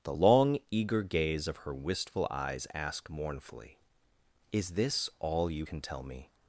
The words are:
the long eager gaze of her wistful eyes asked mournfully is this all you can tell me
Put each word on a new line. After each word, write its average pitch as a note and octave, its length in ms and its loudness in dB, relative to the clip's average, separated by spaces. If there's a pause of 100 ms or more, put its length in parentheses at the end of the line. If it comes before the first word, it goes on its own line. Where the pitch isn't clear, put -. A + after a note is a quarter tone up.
the C#2+ 100 -6
long B2+ 480 8 (120)
eager A2 300 0
gaze D#2+ 440 0
of D#2 120 -4
her C#2+ 160 -8
wistful E2 560 -2
eyes C2+ 440 -4
asked D2+ 360 -6
mournfully C#2+ 680 -8 (720)
is F#2 220 -2
this A2 380 0 (100)
all E2 300 2
you D#2 160 -2
can D#2 200 -6
tell C2+ 220 -8
me C2 280 -12 (180)